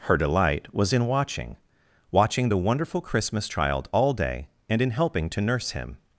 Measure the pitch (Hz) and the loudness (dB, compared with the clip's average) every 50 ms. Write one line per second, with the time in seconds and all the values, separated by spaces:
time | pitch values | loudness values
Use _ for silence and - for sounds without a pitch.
0 | - - 92 73 76 71 78 92 95 76 73 71 - - - - 101 90 127 123 | 2 2 2 2 4 2 2 2 2 2 0 -2 -6 -6 -2 0 0 2 2 0
1 | 120 117 131 139 143 - - - 60 58 - - _ _ _ _ _ _ _ _ | 0 0 0 -2 -2 -4 -6 -10 -10 -10 -14 -16 _ _ _ _ _ _ _ _
2 | _ _ - 95 104 - - - 123 117 104 92 90 104 120 143 165 - - 180 | _ _ 4 4 4 4 2 0 2 2 2 2 2 2 0 0 -2 -4 -4 -6
3 | - - - 117 104 - - 107 - - - - 76 69 69 67 65 - - 104 | -4 0 -2 -2 0 0 -4 -4 -4 -4 -2 -2 0 0 0 -2 -4 0 0 2
4 | 127 143 135 101 82 65 62 62 - - _ _ _ - 107 113 127 131 110 127 | 2 2 0 0 -2 -2 -2 -6 -10 -14 _ _ _ -2 0 0 0 0 2 0
5 | 165 165 - 90 80 80 - 101 101 110 123 120 - - - 67 60 58 60 - | 0 0 2 0 -2 0 -2 0 0 0 0 -2 -2 -6 -8 -8 -8 -8 -12 -16
6 | _ _ _ | _ _ _